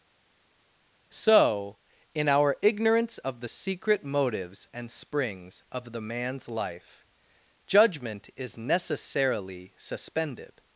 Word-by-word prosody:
So, 105 Hz, -, +4 dB, 0.4 s
in 150 Hz, -1 st, -1 dB
our 145 Hz, 0 st, +4 dB
ignorance 225 Hz, +2 st, +3 dB
of 130 Hz, -3 st, -7 dB
the 120 Hz, -1 st, -4 dB
secret 195 Hz, -, +1 dB
motives 125 Hz, -10 st, -2 dB
and 120 Hz, -1 st, -9 dB
springs 105 Hz, -11 st, -3 dB
of 125 Hz, -2 st, -8 dB
the 115 Hz, -, -6 dB
man's 120 Hz, +4 st, -5 dB
life, 110 Hz, -6 st, -7 dB, 0.6 s
judgment 150 Hz, -, +3 dB
is 125 Hz, -3 st, -5 dB
necessarily 115 Hz, -, 0 dB
suspended. 160 Hz, -6 st, -3 dB
130 Hz, 100 wpm, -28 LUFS, 110-160 Hz, 0.6 s, So